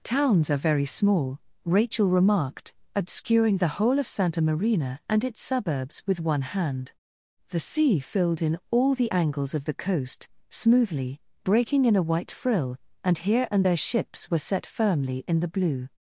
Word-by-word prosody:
"Towns 235 - +2
are 145 - +2
very 145 0 +1
small," 145 -4 +2 0.2
Rachel 205 +3 +2
remarked, 180 -6 +1 0.2
obscuring 220 +2 +2
the 175 -5 -1
whole 245 +7 +2
of 280 - -2
Santa 175 -4 0
Marina 155 - 0
and 215 +1 +1
its 255 -4 -3
suburbs 155 - -1
with 190 -3 0
one 155 -4 -1
hand. 135 -4 -4 0.6
The 175 -2 -2
sea 275 - +3
filled 170 +3 -2
in 160 0 0
all 260 +3 +3
the 245 -5 -1
angles 150 -5 -1
of 145 -2 -3
the 150 - -4
coast 160 -10 -3 0.2
smoothly, 170 - +2 0.2
breaking 240 +7 +2
in 220 -4 +4
a 185 - +3
white 165 +2 -2
frill, 155 - -2 0.3
and 180 -3 +1
here 225 +8 0
and 195 -2 +2
there 180 -2 +2
ships 230 +8 +1
were 165 - +1
set 190 +5 +1
firmly 140 - -2
in 165 -1 +1
the 175 - -2
blue. 155 -8 -2
180 Hz, 170 wpm, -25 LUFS, 150-215 Hz, 0.6 s, in